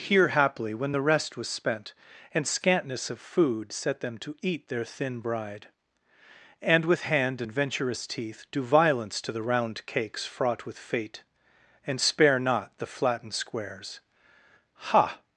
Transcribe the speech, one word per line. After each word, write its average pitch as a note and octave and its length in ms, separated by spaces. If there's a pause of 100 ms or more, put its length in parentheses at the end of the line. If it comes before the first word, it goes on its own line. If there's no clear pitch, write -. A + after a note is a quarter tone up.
Here F#3 220
haply A#2+ 440
when C#3 200
the C#3 100
rest D3+ 340
was A#2 120
spent, A2 440 (400)
and D#3 140
scantness D3+ 640
of A#2 100
food A2+ 500
set - 300
them A#2+ 200
to D3+ 200
eat F3+ 280
their A#2+ 160
thin B2+ 360
bride, G#2+ 460 (960)
and E3 240
with E3 160
hand C3 400
and A2 120
venturous C3 540
teeth A2 460
do C#3+ 100
violence C3 600
to B2+ 100
the A2+ 100
round A#2 460
cakes - 360
fraught - 420
with A2+ 120
fate - 460 (600)
and C3 160
spare C#3+ 380
not B2+ 400
the - 80
flattened A#2 480
squares: G2 640 (920)
Ha! - 260 (180)